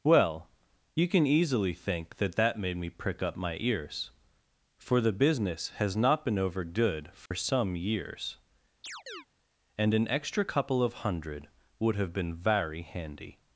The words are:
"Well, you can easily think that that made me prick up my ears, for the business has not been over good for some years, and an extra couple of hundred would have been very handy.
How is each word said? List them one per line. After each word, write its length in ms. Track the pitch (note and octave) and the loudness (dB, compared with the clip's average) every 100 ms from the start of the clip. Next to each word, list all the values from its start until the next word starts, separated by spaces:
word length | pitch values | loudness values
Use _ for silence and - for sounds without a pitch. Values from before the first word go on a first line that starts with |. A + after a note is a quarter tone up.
"Well, 460 | D3 D#3+ F2+ D#2+ - _ _ _ _ | 8 6 6 0 -12 _ _ _ _
you 120 | - F3 | 0 2
can 200 | F#3+ C#3+ | 4 6
easily 460 | D3+ E3 A#2+ G2 | 4 4 2 2
think 400 | E2+ - E2+ E2 | 0 -2 -2 -4
that 180 | - G2 | -2 -2
that 240 | E2+ A2+ A2 | 2 0 0
made 180 | F#2 | -4
me 140 | F2+ F2 | -2 -6
prick 320 | - G2+ F2 | -4 -6 -2
up 160 | F2+ - | -4 -2
my 200 | F2+ E2 | -4 -2
ears, 500 | A#2+ G2 D2 - - _ _ _ _ _ _ | -2 -2 -4 -10 -10 _ _ _ _ _ _
for 240 | _ - B2 | _ 0 2
the 140 | A2+ | 2
business 560 | G2 C#3+ C#3+ G2 E2 - | 2 2 2 -2 -2 -8
has 200 | - G#2 | -2 -2
not 300 | G2 B2 D3+ | 2 2 2
been 140 | C3 G2+ | 0 0
over 240 | F#2+ F#2 | 0 -2
good 480 | E2+ F#2 A2+ D#2 D2+ | -4 0 0 0 -8
for 220 | - - | -20 -8
some 400 | - - C3 G2+ | -6 -2 0 0
years, 640 | F2 F#2 G#2+ - - - - _ _ _ _ - - C5 G4 C#4+ _ _ _ _ - | -2 -2 -4 -4 -10 -10 -12 _ _ _ _ -16 -16 -14 -16 -18 _ _ _ _ 0
and 160 | G#2+ | 2
an 140 | A2 A2+ | 2 0
extra 380 | C#3+ - - | -2 -4 -4
couple 400 | G3 D3 - B2+ | -2 -2 0 0
of 180 | A#2+ - | 0 0
hundred 480 | A2 F2 D#2+ D2 - _ _ _ | -4 -2 -4 -10 -12 _ _ _
would 160 | A2+ | 0
have 180 | G2+ F#2 | 2 -2
been 220 | F#2 E2+ | -2 -4
very 480 | E2+ G2 G#2+ E2 D#2+ | -2 0 2 0 -6
handy. 560 | E2+ F2+ D#2 C#2+ - - _ | -8 -8 -8 -10 -14 -18 _